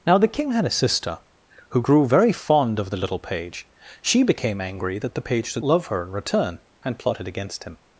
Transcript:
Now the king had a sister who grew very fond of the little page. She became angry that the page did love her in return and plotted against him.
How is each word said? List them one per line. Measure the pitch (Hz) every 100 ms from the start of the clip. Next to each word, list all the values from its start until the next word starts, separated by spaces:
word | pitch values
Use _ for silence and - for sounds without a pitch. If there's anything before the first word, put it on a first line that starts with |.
Now | - 196
the | 220
king | - 294
had | 233
a | 151
sister | - 127 - - 82 _ _ _ - _
who | 127
grew | 120 147 131
very | 139 233
fond | - - 151 123 107
of | 95
the | 95
little | 92 92
page. | - 90 87 - - _ - -
She | - 247
became | 254 - 117 101
angry | 92 98 92 98
that | 123
the | -
page | - 120 113
did | 123
love | 135 131 -
her | 95
in | 87
return | 98 - 214 113 85 _ _
and | 135 113
plotted | 123 110 92
against | 92 98 -
him. | - 80 _